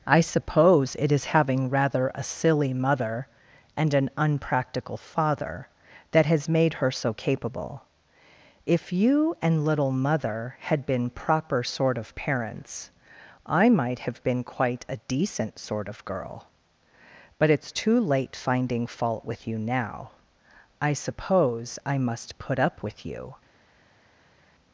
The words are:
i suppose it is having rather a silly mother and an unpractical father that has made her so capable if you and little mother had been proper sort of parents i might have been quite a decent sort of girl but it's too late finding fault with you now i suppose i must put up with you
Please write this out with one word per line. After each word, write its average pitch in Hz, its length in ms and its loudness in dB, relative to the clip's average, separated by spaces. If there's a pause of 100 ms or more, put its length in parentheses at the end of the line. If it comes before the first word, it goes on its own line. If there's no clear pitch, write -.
i 147 160 6
suppose 156 720 4
it 143 160 0
is 143 140 2
having 131 440 2
rather 131 460 0
a 131 80 -8
silly 147 500 0
mother 127 540 0 (500)
and 156 160 2
an 135 240 2
unpractical 147 800 -2
father 147 720 -4 (440)
that 160 140 4
has 156 240 2
made 160 260 2
her 131 160 0
so - 220 -2
capable 123 720 -4 (840)
if - 260 0
you 285 500 2
and 160 240 2
little 147 260 2
mother 131 680 -2
had 143 240 -2
been 123 240 0
proper 156 540 -2
sort 131 340 0
of - 180 -10
parents 113 760 -6 (580)
i 180 220 4
might 127 300 2
have - 240 -8
been 123 200 0
quite 123 440 -2
a - 100 -8 (100)
decent 127 500 -4
sort 107 320 -6
of - 160 -16
girl - 400 -10 (960)
but 156 100 4
it's 147 220 2
too 226 280 2
late 139 360 -2
finding 127 500 0
fault 117 400 -4
with - 220 -8
you 113 100 -4
now 117 540 -4 (680)
i 147 140 0
suppose 127 920 0
i 139 120 -2
must 120 420 -4
put 127 200 -4
up 143 240 0
with - 220 -10
you 65 300 -10 (1400)